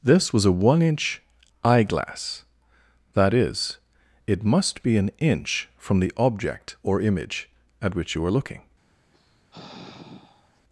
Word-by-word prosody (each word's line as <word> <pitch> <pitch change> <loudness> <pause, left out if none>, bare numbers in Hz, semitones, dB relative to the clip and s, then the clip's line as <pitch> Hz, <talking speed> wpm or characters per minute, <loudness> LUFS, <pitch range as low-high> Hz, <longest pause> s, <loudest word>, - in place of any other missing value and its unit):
This 180 -2 +5
was 105 -4 +3
a 100 - +7
one 115 - +4
inch 155 -2 0 0.4
eyeglass; 120 -3 +1 0.7
that 95 +3 +4
is, 125 -2 0 0.5
it - - -1
must 185 - +2
be 115 -3 +2
an 100 0 0
inch - - 0
from 95 +7 0
the 90 0 0
object 115 -4 -2
or 100 +1 0
image 100 -3 -3 0.3
at - - -1
which - - -4
you 80 0 -3
are 90 - 0
looking. 135 +4 -4
110 Hz, 130 wpm, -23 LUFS, 100-130 Hz, 0.7 s, a